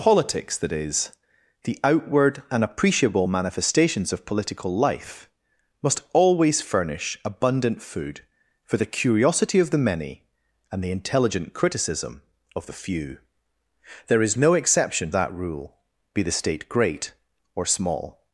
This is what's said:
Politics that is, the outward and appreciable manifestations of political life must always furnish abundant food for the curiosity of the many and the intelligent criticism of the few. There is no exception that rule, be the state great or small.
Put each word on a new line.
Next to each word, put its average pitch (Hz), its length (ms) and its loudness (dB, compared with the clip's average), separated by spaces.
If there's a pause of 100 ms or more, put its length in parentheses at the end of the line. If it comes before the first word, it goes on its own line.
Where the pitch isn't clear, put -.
Politics 185 560 2
that 78 140 -4
is, 76 400 -4 (520)
the - 200 -4
outward 139 680 2
and 117 140 2
appreciable 107 640 2
manifestations 92 880 0
of - 100 -8
political 98 500 -4
life - 540 -4 (540)
must 139 180 -2 (140)
always 165 480 4
furnish 82 600 -4
abundant 123 600 0
food 73 400 -10 (420)
for - 140 -2
the 107 140 -2
curiosity 135 680 2
of 170 140 2
the 147 120 2
many 78 400 -4 (480)
and 98 100 -6
the 92 80 -4
intelligent 95 600 0
criticism 73 720 -4 (340)
of 82 100 -8
the - 60 -16
few. 73 460 -6 (920)
There 117 140 4
is 110 160 0
no 151 160 6
exception - 560 0
that 92 240 0
rule, 82 440 -8 (360)
be 101 80 0
the 85 180 -2
state - 280 -4
great 104 440 -2 (440)
or 90 100 -4
small. 78 540 -4 (140)